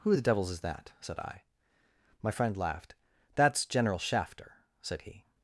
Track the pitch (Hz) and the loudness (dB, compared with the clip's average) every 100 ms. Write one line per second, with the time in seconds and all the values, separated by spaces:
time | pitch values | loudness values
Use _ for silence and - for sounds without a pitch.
0 | 214 180 120 104 92 87 85 - - _ | 4 4 4 2 0 -4 -6 -8 -14 _
1 | - - - 95 _ _ _ _ _ _ | -10 -8 -10 -12 _ _ _ _ _ _
2 | _ _ 110 - 117 95 87 76 - - | _ _ -4 0 0 0 -4 -4 -12 -20
3 | _ _ _ - 143 - - 127 117 90 | _ _ _ 4 4 4 -2 0 2 0
4 | - 113 85 - - - _ _ - 90 | -2 -2 -2 -12 -20 -20 _ _ -10 -10
5 | - - _ _ | -10 -20 _ _